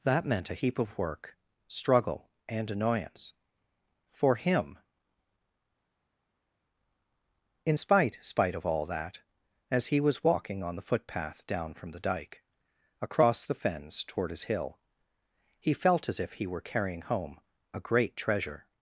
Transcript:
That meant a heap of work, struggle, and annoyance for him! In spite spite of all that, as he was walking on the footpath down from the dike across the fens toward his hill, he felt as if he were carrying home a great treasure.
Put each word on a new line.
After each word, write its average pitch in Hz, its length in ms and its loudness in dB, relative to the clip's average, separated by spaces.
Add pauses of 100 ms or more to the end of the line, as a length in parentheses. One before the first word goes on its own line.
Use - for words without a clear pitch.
That 139 220 2
meant 107 240 0
a 90 60 -4
heap 127 240 0
of 110 180 -2
work, 82 400 -4 (300)
struggle, - 640 2 (200)
and 110 220 -4
annoyance 107 640 -2 (760)
for 135 260 4
him! 110 420 0 (3000)
In 151 120 4
spite 160 460 4
spite 90 340 2
of 85 100 -8
all 80 220 0
that, 85 320 -6 (500)
as 127 180 2
he 143 120 2
was 143 240 2
walking 98 400 0
on 87 120 -6
the 87 120 -10
footpath - 580 -4
down 82 280 -4
from 85 180 -12
the 82 80 -12
dike 87 440 -4 (580)
across - 440 4
the - 100 -4
fens 76 520 -4
toward 87 240 -4
his 85 120 -4
hill, 80 360 -4 (800)
he 156 140 0
felt 175 360 2
as 101 100 0
if 90 140 -4
he 101 140 -6
were 90 140 -6
carrying 95 400 -4
home 80 380 -4 (340)
a 95 60 -8
great 117 360 0
treasure. 92 500 -4 (160)